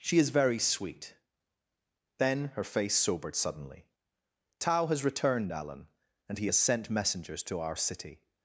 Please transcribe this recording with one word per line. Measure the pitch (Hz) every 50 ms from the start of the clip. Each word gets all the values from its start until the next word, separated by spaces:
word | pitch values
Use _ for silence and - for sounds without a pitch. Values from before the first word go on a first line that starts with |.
| -
She | - 175
is | 170 151 135
very | 123 143 139 127 117
sweet." | 113 - - - - 101 85 - - - - - _ _ _ _ _ _ _ _ _ _ _ _ _ _ _ _ _ _ _ _
Then | - 131 131 131 143 143 143 -
her | 107 98
face | - - 110 101 101 -
sobered | - - - 90 80 - 78 -
suddenly. | - - 85 73 76 71 65 69 73 - _ _ _ _ _ _ _ _ _ _ _ _ _ _
"Tao | _ - 170 165 170 170
has | 156 160 143 135
returned, | 139 135 - - 135 127 120 107 90
Alan. | 85 78 76 73 71 69 73 - _ _ _ _ _ _ _ -
And | 101
he | 107 107
has | 98 -
sent | - - - 123 117 107
messengers | - 110 107 101 - - 90 82 - 78 - -
to | - 95 85
our | 80 78 78
city. | - - - 90 - - 80 69 - _ _ _ _